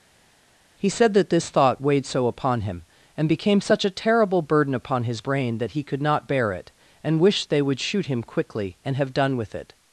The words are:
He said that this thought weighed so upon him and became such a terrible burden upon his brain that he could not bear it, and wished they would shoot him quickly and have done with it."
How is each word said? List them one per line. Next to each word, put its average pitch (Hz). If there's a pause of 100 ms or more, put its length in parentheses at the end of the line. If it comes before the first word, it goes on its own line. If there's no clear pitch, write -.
(800)
He 196
said 233
that 190
this 170
thought 135
weighed 139
so 127
upon 120
him 92 (340)
and 156
became 202
such 208
a 202
terrible 202
burden 147
upon 123
his 113
brain 123
that 113
he 151
could 135
not 151
bear 127
it, 90 (320)
and 156
wished 190
they 147
would 139
shoot -
him 123
quickly 104
and 135
have 131
done 135
with 113
it." - (160)